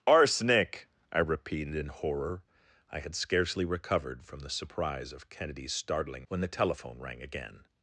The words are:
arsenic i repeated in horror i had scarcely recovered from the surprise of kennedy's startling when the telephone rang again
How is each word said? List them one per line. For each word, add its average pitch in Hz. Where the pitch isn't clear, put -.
arsenic 123
i 85
repeated 78
in 73
horror 76
i 78
had 82
scarcely 90
recovered 78
from -
the 69
surprise 69
of -
kennedy's 67
startling 67
when 92
the 90
telephone 73
rang 62
again 60